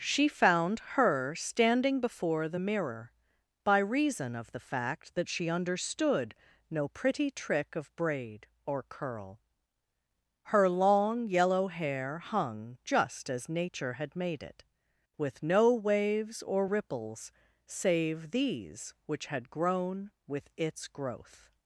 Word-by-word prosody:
She 290 +1 +4
found 180 - +4 0.2
her 145 - +4
standing 245 +8 +3
before 165 -10 -1
the 180 - -4
mirror. 180 - -3 0.5
By 200 -1 +7
reason 225 - 0
of 115 -2 -9
the 125 - -9
fact 130 +6 -5
that 175 -1 -1
she 175 -3 -2
understood 180 - 0 0.4
no 150 -2 -1
pretty 265 - 0
trick 150 - -2
of 160 -4 -7
braid 130 -10 -3 0.2
or 140 -3 -3
curl, 110 -8 -10 1.0
her 200 -3 +5
long 205 +5 +4
yellow 185 0 +4
hair 145 -4 -4
hung 125 - -4
just - - +1
as 125 +2 -5
Nature 160 -7 -4
had 150 0 -7
made 175 -5 -4
it, - - -15 0.5
with 145 0 -5
no 210 +9 +6
waves 210 0 +1
or 195 0 +1
ripples 135 - -4 0.3
save 160 - 0
these 275 - -3
which 150 -3 -4
had 135 -3 -6
grown 185 +5 -1 0.2
with 140 0 -7
its 160 -1 -4
growth. 130 -7 -10
170 Hz, 125 wpm, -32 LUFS, 140-205 Hz, 1.0 s, By